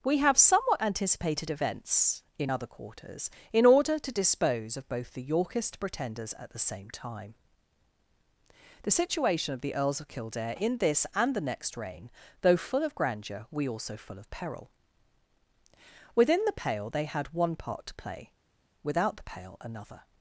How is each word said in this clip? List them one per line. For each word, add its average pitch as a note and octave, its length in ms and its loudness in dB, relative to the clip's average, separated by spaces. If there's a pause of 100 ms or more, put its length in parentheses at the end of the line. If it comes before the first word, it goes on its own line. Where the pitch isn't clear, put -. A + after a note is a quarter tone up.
We C#4+ 140 2
have C#4 200 4
somewhat A#4 440 6
anticipated F3+ 680 -2
events, - 720 0 (160)
in C3+ 120 0
other B2+ 180 -2
quarters, - 640 -12 (240)
in A3+ 120 6
order C#4+ 340 8
to - 120 -8
dispose B2 680 0
of C3+ 100 -10
both B2 260 -6
the B2+ 100 -8
Yorkist E3+ 560 -2
pretenders A#2 600 -6
at - 120 -14
the - 80 -12
same G2+ 320 -8
time. G#2+ 440 -12 (1500)
The - 80 -4
situation A#3+ 640 0
of B2 80 -8
the C#3+ 140 -4
Earls C#3 240 0
of D3+ 80 -12
Kildare A2+ 520 -6
in A#3 180 0
this D3+ 280 2 (100)
and C4 200 0
the F#3 60 -2
next - 360 -6
reign, G2 340 -10 (320)
though F3+ 120 8
full C4 280 0
of D4+ 120 -4
grandeur, G#2+ 560 -4
we D3 160 -2
also A2 300 -6
full - 220 -14
of G2+ 120 -16
peril. - 400 -8 (1400)
Within D4+ 300 6
the A4 80 2
Pale G#2+ 380 -4
they D3+ 140 -2
had D3 280 -6
one E3+ 240 0
part - 300 -8
to - 80 -14
play, - 360 -12 (520)
without E3 340 -2
the - 60 -16
Pale F#2+ 380 -14
another. A2 400 -12 (200)